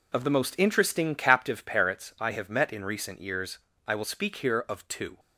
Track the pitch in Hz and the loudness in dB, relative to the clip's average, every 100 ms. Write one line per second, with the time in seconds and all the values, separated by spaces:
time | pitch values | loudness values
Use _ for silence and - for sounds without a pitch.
0 | _ 127 135 143 127 - 202 208 190 - | _ -2 2 2 0 2 2 4 2 2
1 | 160 143 139 127 - 113 - 110 92 95 | -2 2 6 6 6 -6 -2 0 0 0
2 | - _ 113 107 98 117 151 107 98 104 | -12 _ -4 -4 -4 -2 -2 -2 -6 -6
3 | - 95 95 95 92 - _ _ - 107 | -8 -10 -6 -6 -6 -12 _ _ -6 -4
4 | 107 - 202 - 131 113 - 101 - - | -4 -4 -6 -2 0 0 -2 -10 -10 -10
5 | 95 92 _ | -10 -10 _